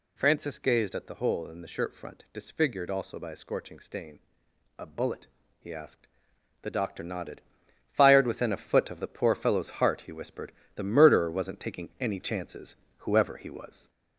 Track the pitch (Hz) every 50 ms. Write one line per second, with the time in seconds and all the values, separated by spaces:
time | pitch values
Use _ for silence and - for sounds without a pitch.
0 | _ _ _ _ - 143 156 143 - 151 - - - 131 123 117 107 95 - 92
1 | - - 98 - 123 120 101 87 82 82 82 87 87 - - - 120 - - -
2 | - - - _ - _ _ 107 - - - - 160 139 110 95 87 85 98 98
3 | 92 - - 90 85 82 80 - - - 110 95 - - 85 76 - - - 98
4 | 85 78 76 - _ _ _ _ _ _ _ _ _ _ _ - - 80 73 -
5 | 127 127 104 - - _ _ _ _ _ _ _ _ 87 82 80 76 73 - _
6 | _ _ _ _ _ _ _ _ _ _ _ _ - 107 92 107 98 - - -
7 | 87 85 90 90 85 76 73 - _ _ _ _ _ _ _ _ _ _ _ -
8 | 139 139 139 139 131 120 113 - 123 110 101 - - - - 135 - - 90 80
9 | 90 - - - 127 117 107 - - 120 104 95 82 - - - 139 107 78 -
10 | - - 80 80 80 - _ - 80 - _ _ _ _ _ - 98 101 110 139
11 | 156 147 113 92 85 82 82 92 87 95 87 - - 117 - - 87 - _ _
12 | 131 113 101 92 - - 113 95 90 - - - 76 - - _ _ _ _ _
13 | - 104 101 110 104 - 65 - - 82 69 69 - - - - - _ _ _
14 | _ _ _